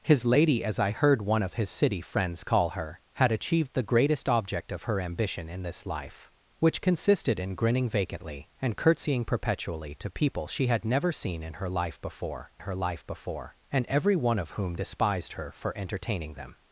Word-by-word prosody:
His 145 -7 +5
"lady," 130 +1 +5
as 110 -3 -1
I 100 - +3
heard 140 +3 +4
one 105 +1 +2
of 95 - -4
his 110 -4 -1
City 100 -4 +2
friends 90 -1 -1
call - - +3
her, - - -8
had 130 -3 +4
achieved 155 +6 +1
the 130 - +2
greatest 135 +8 +3
object 115 -6 0
of - - -6
her 100 - -1
ambition 90 -1 -3
in 90 +3 -8
this 85 -2 -5
life, - - -8 0.3
which 165 0 +3
consisted 180 - +3
in 95 +1 -4
grinning 120 +5 +2
vacantly, 85 -9 -4
and 125 -5 -1
curtsying 145 -6 +3
perpetually 80 -7 -3
to 100 - -7
people 140 +9 -1
she 130 - +1
had 120 -2 +1
never 135 +10 +2
seen 85 - -2
in 80 0 -9
her 95 - -5
life 85 -2 -3
before - - -8
her 95 - -5
life 90 -2 -4
before, - - -8
and 135 -3 +1
every 185 +8 +3
one 120 -7 +2
of 80 -3 -5
whom 90 -5 -4
despised - - 0
her - - -8
for - - -6
entertaining 95 -5 -4
them. 65 -4 -13
110 Hz, 195 wpm, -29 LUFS, 90-130 Hz, 0.3 s, His